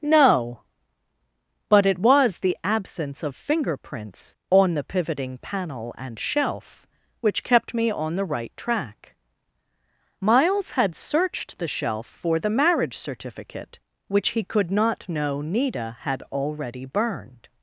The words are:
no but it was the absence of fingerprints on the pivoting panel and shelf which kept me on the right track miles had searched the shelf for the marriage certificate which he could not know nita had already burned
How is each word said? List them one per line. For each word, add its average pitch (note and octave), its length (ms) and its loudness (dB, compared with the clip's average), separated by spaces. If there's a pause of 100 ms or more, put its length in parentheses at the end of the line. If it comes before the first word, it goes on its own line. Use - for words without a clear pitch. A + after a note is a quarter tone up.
no G#3 600 4 (1080)
but G3+ 160 6
it G3 140 2
was B3 400 4
the - 240 0
absence F3+ 580 -4
of C#3+ 140 -4
fingerprints G#3 960 -4 (160)
on F#3+ 240 6
the D3+ 100 0
pivoting D3 540 -4
panel C#3+ 600 -8
and A#2+ 220 -10
shelf - 680 -4 (320)
which - 240 0
kept - 300 2
me A3+ 180 0
on D#3 240 -2
the G3 100 -2
right B2+ 320 -4
track - 580 -6 (1040)
miles D4+ 500 2
had G3+ 240 0
searched - 640 -2
the E3+ 80 -4
shelf A2+ 400 -2
for E3 320 0
the G#3 100 0
marriage A#3+ 480 2
certificate - 840 -10 (280)
which G3 240 0
he A3+ 120 0
could F#3 280 0
not G#3+ 380 0
know D3 320 -2
nita D3+ 600 -2
had C3+ 220 -2 (100)
already C#3 520 -4
burned F3 640 -4 (140)